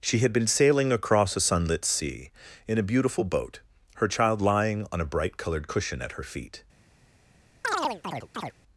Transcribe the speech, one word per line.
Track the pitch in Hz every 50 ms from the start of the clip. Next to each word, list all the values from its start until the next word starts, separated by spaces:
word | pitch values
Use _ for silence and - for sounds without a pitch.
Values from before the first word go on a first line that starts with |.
She | - - - 113
had | 120 123 110
been | 120 113
sailing | 110 - - 143 143 147 139 135 131
across | 123 107 - - 110 104 101 95 -
a | 98
sunlit | - - 95 87 85 82 82 85 -
sea, | - - - 80 71 62 57 65 - _ - - - - - -
in | - 110 113
a | 101
beautiful | 95 117 131 131 127 - - 110
boat, | 90 - 69 62 - - - - _ _ _ _ _ _
her | - 113
child | 101 - - 117 110 110 104
lying | 98 101 101 104 107 110 104 104 104 -
on | - 85
a | 82
bright | 73 78 78 80 87 -
colored | - - 87 82 78 73
cushion | - - 104 - - - 62
at | 62 - -
her | - -
feet. | - - 67 60 - - - - _ _ _ _ _ _ _ _ _ _ _ _ _ _ _ _ _ _ _ - 466 415 381 311 190 220 165 - 185 156 123 - - - 143 175 - - _ _ _ _